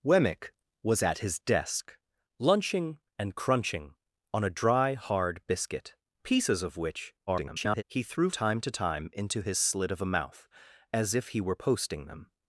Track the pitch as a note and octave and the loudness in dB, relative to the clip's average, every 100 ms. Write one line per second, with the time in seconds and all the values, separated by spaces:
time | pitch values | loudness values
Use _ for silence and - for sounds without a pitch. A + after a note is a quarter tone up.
0 | C3+ F#3 A2+ D#2 - _ _ _ G#2+ A2 | 6 6 6 0 -12 _ _ _ 0 2
1 | F2+ D#2+ G#2 - - F#2+ - - - - | 2 0 -4 -4 2 2 2 -6 -8 -20
2 | _ _ _ _ C3 G#3 F#3+ F#3+ E3 D#3 | _ _ _ _ 2 2 2 -2 -4 -8
3 | _ - G2+ - - B2+ G#2 E2 D2 - | _ -6 -6 -4 0 2 0 -6 -10 -20
4 | _ _ _ G#2+ G2+ E2+ A2+ B2+ C3+ C3 | _ _ _ 0 0 2 4 4 2 -2
5 | - G2 F2+ F2 - F#2 - - - _ | -2 0 0 -2 -2 -2 -2 -8 -10 _
6 | _ _ - B3+ - F#2 F2 E2 E2 - | _ _ 0 0 2 0 -2 -4 -6 -6
7 | - _ - F#2 C2+ - G#2 A2 - C3 | -14 _ -2 -2 -2 -4 -2 -2 -2 -4
8 | A#2+ - F3+ - A2 A2+ G#2 - F2+ D2+ | -4 0 0 2 0 0 -2 -2 -2 -2
9 | D#2+ - G#2 A2+ G2 F#2 - G2 F2+ F#2+ | -6 -6 -4 -4 -2 0 0 0 -2 -2
10 | F#2+ F2+ C#2 - - - - - _ A2+ | 0 0 -2 -12 -20 -20 -20 -20 _ -2
11 | G#2+ A#2 - A2+ F#2 F#2 - B2+ - D#2 | 0 0 -2 -4 -2 -2 0 0 0 -6
12 | C#2 - F#2+ _ | -8 -14 -16 _